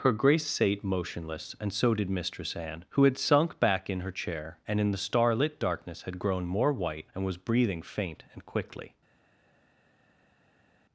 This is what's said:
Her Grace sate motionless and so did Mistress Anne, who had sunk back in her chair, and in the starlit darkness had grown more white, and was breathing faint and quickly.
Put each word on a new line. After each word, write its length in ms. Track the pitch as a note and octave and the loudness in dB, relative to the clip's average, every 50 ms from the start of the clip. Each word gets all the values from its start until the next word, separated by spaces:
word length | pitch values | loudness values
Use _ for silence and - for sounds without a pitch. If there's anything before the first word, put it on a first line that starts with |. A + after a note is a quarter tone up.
Her 120 | - C3 A2+ | 4 2 2
Grace 340 | A2 - C#3 D3+ D#3+ D#3+ | 6 4 4 4 4 0
sate 360 | - - - A2+ G2 G#2 G2+ - | -4 0 2 2 2 2 0 -2
motionless 720 | G2 F#2 F#2 E2+ - - F2 D#2+ D#2 D#2 D#2 - - - _ | -2 0 0 -2 -4 -6 -8 -6 -6 -6 -6 -8 -12 -10 _
and 120 | G#2+ G2+ | -6 -4
so 220 | - - - A#2+ A2+ | 0 2 2 2 2
did 160 | G2+ G2+ F#2+ | 2 0 0
Mistress 460 | G2 F2+ F2 - - - F2 - - | 0 -2 -2 -6 -8 -8 -10 -8 -8
Anne, 300 | F2+ E2 D#2 D#2 E2+ - _ | -8 -8 -8 -8 -10 -12 _
who 140 | - - C3+ | 2 4 4
had 160 | C#3 C3 - | 4 4 2
sunk 400 | - - D3+ C#3+ E3 E3 - _ | 2 4 4 4 4 0 0 _
back 280 | B2 G#2+ F#2+ F#2+ - | 2 2 2 0 0
in 120 | - F#2+ F#2 | -4 -4 -4
her 120 | F2+ F#2+ | -4 -6
chair, 460 | F#2 - - F#2+ E2+ D#2 D#2 D#2+ E2 _ _ | -6 -6 -6 -6 -6 -6 -6 -10 -12 _ _
and 120 | - G#2+ G#2 | -2 0 2
in 100 | G#2+ G#2 | 2 2
the 80 | G2 | 0
starlit 640 | F#2+ - - - A#2+ A#2 A#2 A2+ A2+ C3+ D#3 - _ | -2 -4 0 2 4 4 4 4 2 0 -2 0 _
darkness 420 | A#2 F#2 E2+ - - F2 E2+ - | 0 0 0 -2 -6 -12 -12 -8
had 160 | - F#2 F2+ | -8 -8 -6
grown 300 | F2+ G2 G2+ F#2 F#2 F2+ | -2 -2 0 0 0 -2
more 260 | F2 F#2 G2+ B2+ D3 C#3+ | -2 0 2 2 0 0
white, 320 | G#2+ F2+ E2 D#2 D#2 - _ _ | 0 -2 -2 -4 -6 -10 _ _
and 100 | F#2+ F#2+ | -2 -2
was 140 | F#2+ F2+ | -2 -2
breathing 460 | F2+ _ - A2+ B2 B2 G#2 F2+ E2 D#2+ | -4 _ 0 2 4 4 2 0 -4 -6
faint 400 | - - - G2 F2 D#2 - - - - | -6 -4 -4 -4 -4 -6 -12 -18 -16 -16
and 100 | - - | -16 -16
quickly. 520 | - - G#2+ G2 - - - - - _ _ _ _ _ _ _ _ _ _ _ _ _ _ _ _ _ _ _ _ _ _ _ _ _ _ _ _ _ _ _ _ _ _ _ _ _ _ _ _ | -6 -4 -4 -4 -4 -12 -12 -12 -14 _ _ _ _ _ _ _ _ _ _ _ _ _ _ _ _ _ _ _ _ _ _ _ _ _ _ _ _ _ _ _ _ _ _ _ _ _ _ _ _